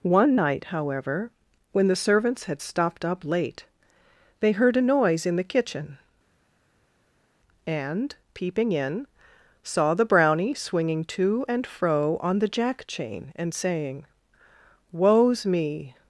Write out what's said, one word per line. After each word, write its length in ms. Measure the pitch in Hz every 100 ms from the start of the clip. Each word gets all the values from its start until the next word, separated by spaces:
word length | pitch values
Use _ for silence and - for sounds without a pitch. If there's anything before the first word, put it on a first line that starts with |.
One 340 | 180 185 277
night, 320 | 254 151 139
however, 640 | - 170 147 135 135 156 233 _ _ _ _
when 160 | 196 190
the 60 |
servants 500 | 185 - 208 240 240
had 180 | - 143
stopped 420 | - - 170 -
up 220 | 170 185
late, 400 | 147 175 135 - - _ _ _ _ _ _ _
they 120 | 214
heard 260 | 196 247 247
a 40 |
noise 440 | 254 285 208 165
in 100 | 180
the 80 | 175
kitchen, 540 | 180 262 240 147 151 139 _ _ _ _ _ _ _ _ _ _ _ _ _ _ _ _ -
and, 480 | 156 139 175 285 - _
peeping 380 | - 180 196 233
in, 340 | 160 135 185 285 _ - _ _ _
saw 300 | - - 151
the 120 | 175 226
Brownie 480 | 185 156 156 208
swinging 500 | - - 175 165 160 160
to 380 | - 190 226 269
and 180 | 240 247
fro 520 | - 175 151 147 -
on 200 | 175 196
the 80 | 208
Jack 380 | 233 240 262 -
chain, 460 | - 120 104 139 -
and 180 | 170
saying: 520 | - 185 170 143 139 139 _ _ _ _ _ _ _ _
"Woe's 540 | 170 190 220 247 240 202
me! 500 | 180 151 151 139 -